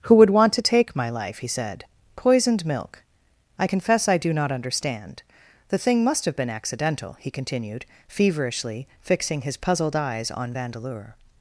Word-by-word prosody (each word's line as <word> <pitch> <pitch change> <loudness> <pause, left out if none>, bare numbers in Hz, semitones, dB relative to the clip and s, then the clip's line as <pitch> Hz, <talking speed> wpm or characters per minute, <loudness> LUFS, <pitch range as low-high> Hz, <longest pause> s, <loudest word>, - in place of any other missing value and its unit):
"Who 230 - +8
would 220 -1 +11
want 215 +1 +6
to 245 - +2
take 235 -1 +3
my 125 -4 -2
life?" 110 -3 -7
he 125 - -8
said. 115 -4 -5 0.3
"Poisoned 245 -6 +4
milk! 145 -6 -6 0.6
I 190 - +2
confess 210 +4 +2
I 190 -3 +5
do 165 0 -1
not 145 -2 -1
understand. 125 -4 -5 0.5
The 195 - 0
thing 240 +1 +2
must 280 +3 +1
have 170 -5 -2
been 130 -3 -3
accidental," 145 +7 -4
he 135 - -9
continued, 125 -3 -7 0.2
feverishly, 130 - -1 0.2
fixing 165 -4 -1
his 135 -3 -6
puzzled 160 0 -1
eyes 115 -7 -3
on 125 +1 -7
Vandeleur. 120 -3 -9
145 Hz, 170 wpm, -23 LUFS, 120-195 Hz, 0.6 s, would